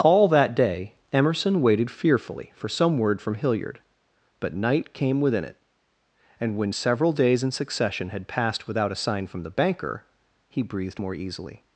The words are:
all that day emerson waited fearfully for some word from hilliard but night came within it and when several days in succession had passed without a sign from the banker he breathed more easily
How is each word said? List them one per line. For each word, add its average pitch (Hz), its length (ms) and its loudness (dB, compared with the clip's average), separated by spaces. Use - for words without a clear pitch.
all 190 260 6
that 139 260 4
day 98 400 0
emerson 160 480 2
waited 117 300 4
fearfully - 640 -2
for - 120 -8
some 170 300 2
word 104 240 2
from 107 140 -2
hilliard 113 460 -4
but 85 160 -4
night 117 380 0
came 135 280 0
within 117 220 0
it - 180 -14
and 113 180 -2
when 101 160 -2
several 123 400 0
days 127 320 2
in 131 80 -2
succession 104 560 -4
had 95 180 -8
passed - 400 -4
without 104 260 -2
a 98 40 -6
sign 98 320 -4
from 90 160 -10
the 82 60 -10
banker 147 560 -2
he 139 140 -6
breathed 95 400 -6
more 95 160 -6
easily 90 480 -10